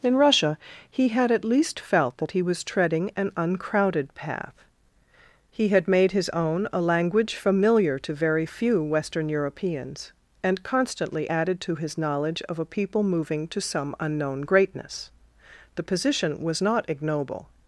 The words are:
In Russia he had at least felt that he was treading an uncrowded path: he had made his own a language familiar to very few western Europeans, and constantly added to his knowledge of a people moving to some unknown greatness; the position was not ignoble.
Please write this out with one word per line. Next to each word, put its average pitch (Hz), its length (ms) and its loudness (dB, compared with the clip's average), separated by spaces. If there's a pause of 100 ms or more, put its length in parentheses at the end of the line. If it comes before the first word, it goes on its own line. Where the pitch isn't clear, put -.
In 254 120 4
Russia 240 420 4 (320)
he 262 200 2
had 240 220 2
at 220 140 2
least 262 340 2
felt 147 380 2
that 156 140 -4
he 185 100 0
was 180 220 -2
treading 170 520 0
an 196 220 -2
uncrowded 180 800 0
path: - 500 -10 (840)
he 220 160 0
had 185 200 4
made 185 240 4
his 190 180 0
own 165 440 -2
a 180 80 0
language 175 540 2
familiar 196 640 2
to - 140 -8
very 160 340 2
few 226 340 0
western 156 480 -2
Europeans, 147 840 -4 (300)
and 190 220 0
constantly 180 640 -2
added 170 320 0
to 170 160 -4
his 151 220 -6
knowledge 151 460 -2
of 165 160 -8
a 160 120 -6
people 208 320 -2
moving 160 460 -2
to 202 120 -6
some 143 380 -6
unknown 143 440 -4
greatness; - 680 0 (640)
the 170 80 -6
position 185 580 0
was 160 200 -2
not 214 280 0
ignoble. 147 600 -4 (180)